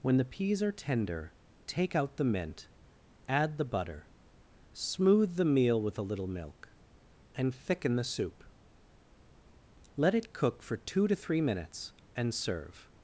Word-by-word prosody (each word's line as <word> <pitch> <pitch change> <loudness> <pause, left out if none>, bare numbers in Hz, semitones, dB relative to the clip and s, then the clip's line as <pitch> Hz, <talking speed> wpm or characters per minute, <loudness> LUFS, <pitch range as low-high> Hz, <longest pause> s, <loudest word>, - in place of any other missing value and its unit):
When 130 0 +5
the 130 - +4
peas 195 +10 -1
are 205 - +2
tender, 105 - -3 0.3
take 180 +1 -1
out 140 -3 +1
the 150 - 0
mint, 95 -10 -2 0.6
add 150 +3 +2
the 155 - 0
butter, 90 - -5 0.6
smooth 190 -1 +4
the 185 -1 +3
meal 125 -6 +5
with 105 0 -3
a 105 - -2
little 95 -2 -4
milk, 85 -5 -9 0.7
and 130 -1 0
thicken 135 -2 0
the 120 - 0
soup. 125 - -4 1.5
Let 180 +9 +5
it 225 0 -1
cook - - 0
for - - -5
two 195 +2 +1
to 205 - +3
three 160 -3 0
minutes, 90 - -3 0.2
and 120 -2 -1
serve. 115 - -5
130 Hz, 150 wpm, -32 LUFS, 105-175 Hz, 1.5 s, When